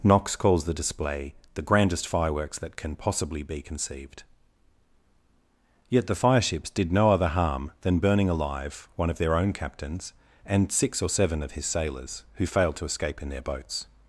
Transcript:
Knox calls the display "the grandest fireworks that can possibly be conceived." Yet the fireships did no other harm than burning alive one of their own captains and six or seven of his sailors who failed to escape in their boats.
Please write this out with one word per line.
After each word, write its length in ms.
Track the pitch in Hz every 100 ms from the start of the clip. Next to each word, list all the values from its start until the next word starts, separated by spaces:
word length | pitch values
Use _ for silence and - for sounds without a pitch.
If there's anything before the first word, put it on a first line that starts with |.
Knox 320 | 104 98 -
calls 300 | - 104 90
the 80 | 80
display 640 | 78 76 - 76 71 71 - _
"the 80 | -
grandest 460 | 78 104 98 85 -
fireworks 500 | 90 80 76 76 -
that 160 | 82
can 200 | - 80
possibly 480 | 76 - - 76 78
be 180 | 73 76
conceived." 640 | - 73 - 67 67 - - _ _ _ _ _ _ _ _ _ _ _ _ _ _ _ _
Yet 180 | 123 95
the 80 |
fireships 540 | 98 123 131 - 82 -
did 220 | - 87
no 200 | 95 110
other 160 | 95 87
harm 440 | 87 82 67 73 _
than 180 | 92 87
burning 300 | 98 101 95
alive 600 | 80 73 69 71 - -
one 140 | - 82
of 100 | -
their 180 | 82 82
own 160 | 98
captains 600 | 92 71 - 73 87 - _ _ _ -
and 260 | 98 98
six 300 | - 143 -
or 80 | 90
seven 320 | - 92 78
of 100 | 71
his 140 | 80 -
sailors 580 | 85 78 65 64 - -
who 120 | - 92
failed 300 | 101 87 76
to 100 | 80
escape 360 | - 78 -
in 60 | 71
their 140 | 67
boats. 460 | 65 67 - - - _